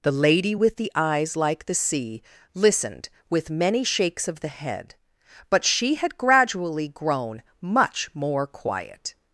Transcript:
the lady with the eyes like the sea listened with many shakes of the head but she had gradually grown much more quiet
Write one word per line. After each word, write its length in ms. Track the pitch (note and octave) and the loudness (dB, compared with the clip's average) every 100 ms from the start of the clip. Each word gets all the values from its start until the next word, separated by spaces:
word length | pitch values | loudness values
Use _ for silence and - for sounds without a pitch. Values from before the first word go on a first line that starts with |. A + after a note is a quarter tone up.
the 80 | D3+ | 0
lady 440 | C#3 D3+ E3 G3 | 2 4 4 2
with 220 | G#3 A3 A3 | 2 2 2
the 160 | A3+ - | -4 0
eyes 400 | D#3+ D3+ D#3+ D#3+ | 0 0 -2 0
like 300 | D3+ D#3+ - | 0 -2 -4
the 80 | |
sea 480 | C#3+ - D3+ A#2 A2 _ - _ | -4 -2 -4 -4 -12 _ -20 _
listened 560 | F3+ G#3 G3+ A2 C#2+ - _ _ | 2 4 4 -6 -10 -18 _ _
with 220 | E3+ D#3+ | -2 -2
many 340 | D#3 F3+ A#3 | 0 0 0
shakes 440 | B3+ - F3+ - - | -2 0 0 -2 -8
of 120 | D#3 | -6
the 80 | D3+ | -10
head 460 | - D3+ G2 - - _ _ _ - - | -8 -8 -8 -10 -20 _ _ _ -20 0
but 140 | F#3+ | 0
she 320 | - - A#3+ D4+ | 2 0 0 0
had 220 | F4 - | -2 -2
gradually 720 | B3+ C4 B3 F#3 F3 D#3 D3+ | 4 6 4 0 -4 -4 -6
grown 540 | - D#3 C#3 A#2 A2 _ _ | -4 0 0 -2 -10 _ _
much 500 | F3 A#3 - - - | -2 2 2 0 -10
more 320 | D3 C#3+ C#3 C#3 | -6 -2 -2 -4
quiet 680 | - A2+ F#2+ G#1 G1+ - _ _ | -6 -6 -4 -8 -14 -16 _ _